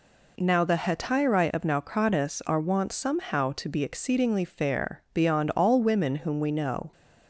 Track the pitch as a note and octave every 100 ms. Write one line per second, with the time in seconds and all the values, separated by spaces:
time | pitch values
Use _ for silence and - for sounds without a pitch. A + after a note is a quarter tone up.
0 | _ _ _ - F3+ F3 E3+ E3+ - E3
1 | - C4+ C#4+ G3 E3 D#3+ E3 C#3+ - -
2 | - E3 C#3+ - - D#3 D#3+ F#3+ F#3+ -
3 | C4 E4 - D3 C3+ C3+ - C#3+ C3+ -
4 | - B3+ B3 G#3 F3+ - C#3+ B2+ - -
5 | _ - E3 D3+ D3+ - F#3+ B3+ A3 A3
6 | D3 D3 D#3 D3 D3+ D3+ C#3+ B2 D#3 _
7 | _ _